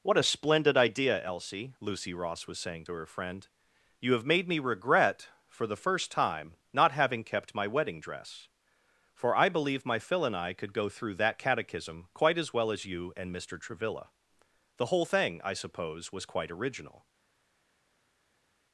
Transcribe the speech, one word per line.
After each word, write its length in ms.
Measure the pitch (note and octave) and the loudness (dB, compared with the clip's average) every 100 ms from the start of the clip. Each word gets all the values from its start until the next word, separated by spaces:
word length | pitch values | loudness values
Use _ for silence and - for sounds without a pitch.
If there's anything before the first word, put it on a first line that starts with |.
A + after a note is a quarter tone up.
"What 140 | - G3 | 4 4
a 60 | |
splendid 540 | C3 - D3 D#3 C#3+ C3 | 4 0 4 6 8 8
idea, 460 | A#2+ G#2+ C3+ G2 | 6 4 2 2
Elsie," 520 | F#2 F2+ - G2 B2+ B2+ | 0 -6 -6 -8 -10 -6
Lucy 320 | G#2 F#2 - | -4 -4 -4
Ross 360 | F2 F2 E2+ - | -4 -4 -4 -8
was 100 | F2 | -8
saying 280 | F2+ E2 | -8 -8
to 100 | D#2+ | -8
her 120 | E2+ | -10
friend, 440 | D#2 - F2+ F#2+ - _ _ _ _ _ | -8 -8 -6 -8 -12 _ _ _ _ _
"you 140 | B2 | 0
have 120 | B2 | 2
made 220 | B2+ F3 F3+ | 4 2 2
me 120 | E3 | -2
regret, 680 | B2+ G2+ A#2 F3 A2+ - - _ | -2 -4 4 6 6 2 -14 _
for 220 | _ - A2+ | _ -6 -4
the 140 | G#2 | -2
first 280 | F#3 F#3 - | -2 -2 -2
time, 460 | - A#2+ D#2 D#2 - _ | 0 0 0 -10 -18 _
not 220 | C3 D#3+ | 2 2
having 320 | C#3 C3 A#2+ | 4 0 0
kept 280 | A2 G#2 - | -2 -4 -4
my 140 | G#2+ G2+ | -4 -2
wedding 320 | C3 C3 D#2+ | 0 -2 -6
dress; 480 | E2 C#2+ - - - _ _ _ _ _ _ | -10 -12 -12 -18 -20 _ _ _ _ _ _
for 220 | _ A#2+ | _ 2
I 140 | G#2+ F3+ | 4 4
believe 360 | E3+ C#3+ C3+ | 4 0 -2
my 140 | B2+ A2+ | 0 -2
Phil 240 | - F3+ | 0 0
and 140 | C#3 F#2+ | 0 -2
I 160 | F2 | -4
could 200 | F#2 G2+ | -6 -4
go 160 | A2 G#2 | -2 -2
through 260 | - A2+ | -4 -6
that 220 | F#2 A2 - | 2 0 2
catechism 680 | C3+ A#2 F#2+ E2+ E2 E2 E2+ | -2 -2 -2 -8 -8 -12 -16
quite 240 | - D#3 E3+ | 2 2 2
as 160 | D3+ | -2
well 180 | A#2 A2+ | 0 0
as 140 | G#2 | -2
you 280 | F#2+ F2 F2 F#2+ | -4 -6 -8 -8
and 160 | F#2 | -8
Mister 240 | F2+ - F2 | -8 -8 -12
Travilla. 540 | - F#2+ A2 D2 - _ _ _ _ _ _ _ | -12 -6 -6 -6 -12 _ _ _ _ _ _ _
The 80 | |
whole 200 | A#2+ F3 | 0 0
thing, 380 | E3 G3 D3 E2+ | 2 0 0 -2
I 120 | F#2+ | -6
suppose, 580 | F#2 F2+ - E2 D#2+ - | -6 -8 -6 -6 -8 -10
was 140 | F#2+ - | -10 -6
quite 240 | F#2 D#2+ | -4 -4
original?" 560 | E2+ C3 - D2 C2+ _ _ _ _ _ _ _ _ _ _ _ _ _ _ _ _ _ | -6 -6 -6 -16 -20 _ _ _ _ _ _ _ _ _ _ _ _ _ _ _ _ _